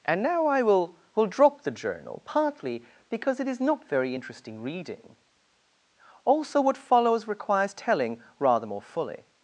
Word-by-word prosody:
And 165 +7 +1
now 325 +1 +2
I 275 -2 +3
will 185 -6 +3 0.2
will 220 0 +3
drop 285 +6 +4
the - - -3
journal, - - -8
partly 290 - -2 0.3
because 255 +4 -2
it 270 - -3
is 260 -1 -4
not 295 +2 0
very 130 0 0
interesting 120 -3 -11
reading; 160 +9 -10 1.1
also 285 +1 +3
what 275 -1 +2
follows 235 -4 +3
requires 200 -1 0
telling 115 - -1 0.2
rather 120 -5 +3
more 100 -2 -9
fully. - - -7
230 Hz, 155 wpm, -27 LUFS, -, 1.1 s, drop